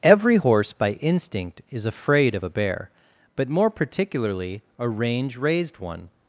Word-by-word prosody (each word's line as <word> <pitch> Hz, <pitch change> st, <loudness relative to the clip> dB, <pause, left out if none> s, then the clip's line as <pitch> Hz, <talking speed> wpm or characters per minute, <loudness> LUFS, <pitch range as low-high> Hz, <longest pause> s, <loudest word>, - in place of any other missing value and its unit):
Every 220 Hz, +3 st, +8 dB
horse 115 Hz, -, +4 dB
by 105 Hz, -1 st, 0 dB
instinct 110 Hz, -, -3 dB
is 115 Hz, -4 st, -7 dB
afraid 135 Hz, +3 st, +3 dB
of 95 Hz, -2 st, -5 dB
a 90 Hz, -, -6 dB
bear, 100 Hz, -2 st, -3 dB, 0.5 s
but 135 Hz, -1 st, -1 dB
more 200 Hz, +9 st, +3 dB
particularly 115 Hz, -, -3 dB, 0.2 s
a 120 Hz, 0 st, -3 dB
range 120 Hz, +3 st, -2 dB
raised 160 Hz, +4 st, -1 dB
one. 85 Hz, -1 st, -11 dB
120 Hz, 155 wpm, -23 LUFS, 100-155 Hz, 0.5 s, Every